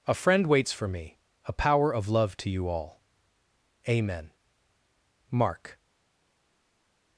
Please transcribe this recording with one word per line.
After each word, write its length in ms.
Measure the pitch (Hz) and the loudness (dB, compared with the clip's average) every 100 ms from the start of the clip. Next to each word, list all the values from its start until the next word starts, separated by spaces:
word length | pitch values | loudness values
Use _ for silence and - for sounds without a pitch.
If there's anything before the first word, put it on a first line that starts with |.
| - | -2
A 80 | |
friend 320 | 117 185 190 170 | 0 2 2 4
waits 260 | 143 127 | 2 2
for 140 | - 104 | -4 -4
me. 300 | 90 80 _ _ _ | -6 -10 _ _ _
A 80 | - | -4
power 400 | - 147 147 147 | 0 2 4 2
of 160 | 120 98 | 0 0
love 260 | 110 107 - | 2 2 -2
to 120 | 101 | -4
you 180 | 92 90 | -4 -2
all. 360 | 85 78 - _ _ _ _ _ _ _ _ - | -4 -6 -16 _ _ _ _ _ _ _ _ -2
Amen. 440 | 117 104 85 78 _ _ _ _ _ _ _ _ _ _ | 0 0 -6 -12 _ _ _ _ _ _ _ _ _ _
MARK. 520 | 123 107 82 - - _ _ _ _ _ _ _ _ _ _ _ _ _ | -2 -2 -4 -16 -20 _ _ _ _ _ _ _ _ _ _ _ _ _